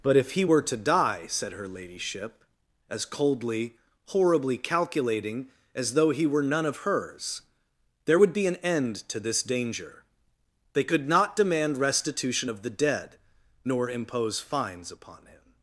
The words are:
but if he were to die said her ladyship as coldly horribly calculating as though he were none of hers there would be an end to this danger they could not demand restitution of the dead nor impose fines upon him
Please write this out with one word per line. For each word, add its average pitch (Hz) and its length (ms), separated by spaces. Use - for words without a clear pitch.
but 135 140
if 127 140
he 190 140
were 160 200
to - 140
die 110 500
said 101 280
her 101 120
ladyship 92 760
as 110 160
coldly 117 720
horribly 165 500
calculating 127 960
as 120 200
though 156 160
he 147 160
were 147 160
none 147 220
of 147 140
hers - 640
there 160 140
would 190 160
be 196 140
an 175 100
end 143 400
to 113 100
this 110 240
danger 120 600
they 139 100
could 147 240
not 185 280
demand 156 420
restitution 135 720
of 107 160
the 117 80
dead 107 460
nor 123 260
impose 117 500
fines 95 520
upon - 360
him - 160